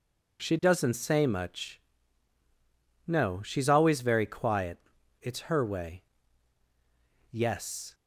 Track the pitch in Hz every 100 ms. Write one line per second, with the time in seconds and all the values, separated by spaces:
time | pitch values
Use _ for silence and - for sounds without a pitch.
0 | _ _ _ _ - 165 180 175 131 117
1 | - 151 143 98 90 - - - _ _
2 | _ _ _ _ _ _ _ _ _ _
3 | - 165 110 92 107 - 135 147 160 143
4 | 123 113 104 - 117 104 90 - _ _
5 | _ _ 123 - - 160 113 95 85 90
6 | _ _ _ _ _ _ _ _ _ _
7 | _ _ _ 117 117 95 - - - _